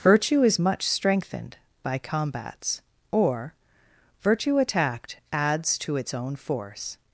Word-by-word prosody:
"Virtue 215 +10 +6
is 225 -7 +6
much 190 +3 +1
strengthened 190 - 0 0.3
by 130 - -2
combats." 135 -2 -4 0.3
or: 145 - +1 0.7
"Virtue 230 +8 +2
attacked 165 - 0
adds 150 +1 +1
to 145 -3 -3
its 130 - -4
own 130 +3 -5
force." 105 -9 -6
155 Hz, 120 wpm, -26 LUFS, 130-195 Hz, 0.7 s, Virtue